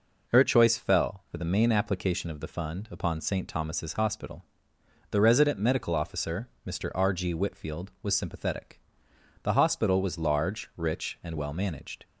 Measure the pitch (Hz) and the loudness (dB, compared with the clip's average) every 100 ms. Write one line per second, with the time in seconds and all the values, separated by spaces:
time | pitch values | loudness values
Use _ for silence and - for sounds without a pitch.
0 | _ _ _ 123 135 120 117 - - 92 | _ _ _ 4 6 6 4 2 2 2
1 | 65 98 _ 76 82 98 117 107 104 95 | 2 -4 _ -4 0 2 4 2 0 0
2 | 95 87 85 78 - - 80 85 107 87 | 0 -2 -4 -6 -6 -4 -4 -4 -8 -4
3 | 87 80 - 95 92 82 78 78 - - | -2 -2 -2 -4 -2 -4 -4 -6 -6 -2
4 | 110 - - - - _ _ _ _ _ | -2 -4 -10 -12 -16 _ _ _ _ _
5 | _ 104 110 123 147 101 110 131 - 80 | _ 4 6 6 4 2 0 0 0 -2
6 | 76 - - 87 123 _ - - - 87 | -2 -4 -4 -4 -6 _ -10 -6 -4 0
7 | 95 90 90 82 95 - 78 78 98 _ | 0 2 -2 0 -2 -4 -6 -6 -8 _
8 | 107 - 85 - 95 80 - - _ _ | -4 -4 -4 -4 -4 -4 -10 -20 _ _
9 | _ _ _ _ - 107 160 - 101 95 | _ _ _ _ -2 2 0 0 2 2
10 | 95 85 80 73 82 107 - - 82 76 | 0 0 0 2 0 -4 -12 -4 -2 -2
11 | - - 85 78 71 80 98 73 - - | -8 -10 -8 -6 -4 -2 -4 -4 -10 -16
12 | - _ | -18 _